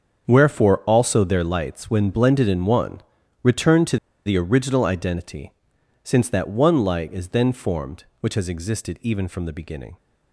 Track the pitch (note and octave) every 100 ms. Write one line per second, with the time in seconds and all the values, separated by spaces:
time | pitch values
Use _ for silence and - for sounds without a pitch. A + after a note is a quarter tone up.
0 | _ _ - B2+ D3 - G#2+ F#2 - A2+
1 | B2 A#2 F2+ F#2 E2+ F2 C#2 - - G#2+
2 | G2+ A2 B2 C#3 A2 F2+ F#2 A#2+ G#1+ F2
3 | _ _ _ _ B2 A#2+ E3 E3 E3 B2
4 | _ _ G#2 F#2+ F2 C3 C3 C3 F#2+ F#2
5 | F2+ F2 - D2+ D#2+ _ _ _ _ _
6 | - B2+ A#2+ F#2+ E2 G#2 D#3 D#3+ G2 F2
7 | D#2+ F#2+ F2 A#2+ B2 B2+ - E2 C2+ E2+
8 | _ _ A#2 A2+ F2 E2 F2 A2 - E2+
9 | A#2 G2+ F#2 - E2+ D#2+ D#2 D2+ A#1 -
10 | _ _ _